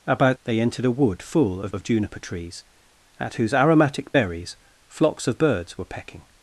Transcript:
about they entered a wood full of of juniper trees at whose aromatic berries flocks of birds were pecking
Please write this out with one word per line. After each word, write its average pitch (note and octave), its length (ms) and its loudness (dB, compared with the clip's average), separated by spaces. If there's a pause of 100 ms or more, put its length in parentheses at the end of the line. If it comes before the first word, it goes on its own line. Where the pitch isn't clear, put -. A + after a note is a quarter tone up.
about C3 360 2
they A2+ 160 0
entered A#2 260 0
a B2 60 2
wood A#2+ 300 0
full G2 400 0
of G2 120 -6
of G2+ 120 -8
juniper G#2+ 360 -2
trees - 440 -12 (560)
at A#2+ 160 -6
whose A2 180 0
aromatic D3 600 4
berries F2+ 460 -2 (320)
flocks - 400 0
of B2 100 -2
birds A2 400 -2
were F#2 60 -8
pecking - 400 -14 (180)